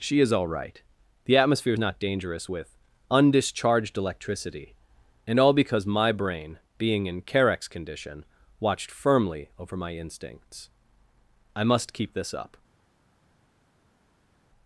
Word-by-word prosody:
She 145 0 +1
is 130 -5 +5
all 90 -5 +1
right. 80 -1 -8 0.4
The 130 +2 +6
atmosphere 135 -3 +4
is 110 - -2
not 110 -4 -2
dangerous 95 -4 -5
with - - -9 0.3
undischarged 130 -5 +4
electricity! 95 -3 -7 0.5
And 115 +3 +2
all 140 +1 +8
because 110 -8 +1
my 105 +2 +2
brain, 85 -6 -6 0.2
being 110 -3 0
in 90 0 -7
carex 135 -1 +2
condition, 75 +1 -12 0.3
watched - - -2
firmly 95 - +1
over 90 +1 -13
my 85 -2 -7
instincts! 80 -1 -14 0.9
I 105 - -1
must 120 0 +1
keep - - -6
this - - -7
up.' - - -11
105 Hz, 125 wpm, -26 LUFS, 90-130 Hz, 0.9 s, all